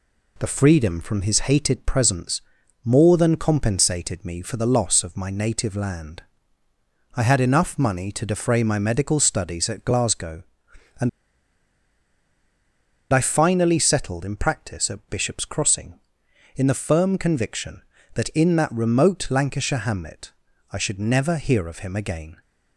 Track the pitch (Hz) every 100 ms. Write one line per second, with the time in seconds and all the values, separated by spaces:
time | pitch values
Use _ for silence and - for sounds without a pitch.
0 | _ _ _ - 113 - 139 165 110 85
1 | - 104 95 - - 143 - 123 - 135
2 | 123 90 - - _ _ _ _ 113 127
3 | 170 175 165 160 - 151 117 92 - 90
4 | - 87 87 85 90 107 117 127 90 -
5 | 87 104 95 98 110 110 110 98 101 85
6 | 78 85 - _ _ _ _ _ _ _
7 | _ - 113 135 127 143 180 - 131 90
8 | 98 - 104 107 - 117 110 104 101 123
9 | 139 151 - 107 85 85 - 95 - 123
10 | 117 - 85 82 - _ _ - _ -
11 | 123 _ _ _ _ _ _ _ _ _
12 | _ _ _ _ _ _ _ _ _ _
13 | _ 131 - - 165 185 170 165 - 143
14 | - 87 95 104 - - - 80 - 101
15 | _ 101 - - - - 147 - 82 -
16 | _ _ _ _ _ - 135 127 - 156
17 | 190 190 170 151 107 - 80 82 _ _
18 | _ - 110 160 170 165 - 113 117 120
19 | 175 180 - 131 139 143 - 135 113 98
20 | 78 - - _ _ _ _ 98 - 98
21 | 107 127 143 165 131 117 85 80 98 101
22 | 101 85 78 - _ _ _